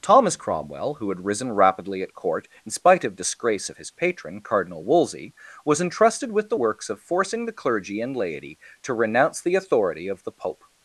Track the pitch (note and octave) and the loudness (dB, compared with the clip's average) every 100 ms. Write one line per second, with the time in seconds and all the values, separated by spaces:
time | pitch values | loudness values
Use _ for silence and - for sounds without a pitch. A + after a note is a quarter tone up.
0 | - A#3 G#3+ - - E2 D2 C#2+ A2+ D3 | 8 6 6 -2 -4 -4 -4 -6 -6 -4
1 | G#2 F2+ F#2+ G#2 B2+ G2+ F#2+ F#2+ F#2 F#2+ | -4 -2 -2 -2 -2 6 6 6 -8 -6
2 | F#2 - F#2 E2+ - - A2 - F3 F#3 | -6 -4 -2 -2 -6 -20 -12 2 6 6
3 | B2 F#2 F2+ - A#2 G#2 - - D#2+ - | 2 -6 -8 -2 -2 -2 -6 -14 -18 -4
4 | F3 F3 D#2 G2+ - G#2+ F2+ E2 F#2 E3+ | -4 -4 -12 -14 0 0 0 -8 2 2
5 | C3 D2+ F#2 _ - - - D3+ F3+ - | 2 -4 -16 _ -20 -8 -2 0 -2 4
6 | A3 - C4 G#3 G#3 A3+ A2+ - - G2 | 2 2 -4 -4 -2 0 0 -2 -8 -10
7 | - F3 F#3 A3+ A#3 A3 C#3 A2 F#2 G2+ | -4 -2 -2 -4 -8 -6 -2 -2 -4 -8
8 | B2 C3 F#2 C#2+ C#2 D#2 - - - A2+ | -6 -6 -6 -6 -14 -18 -20 -16 -8 -2
9 | A2 A#2 - - F3 F#3 F#3 C3 F#2 D2+ | 0 2 2 0 -2 -2 2 2 2 -2
10 | F#2 F#2+ - _ F#2 D#2 _ _ | -8 -8 -10 _ -10 -10 _ _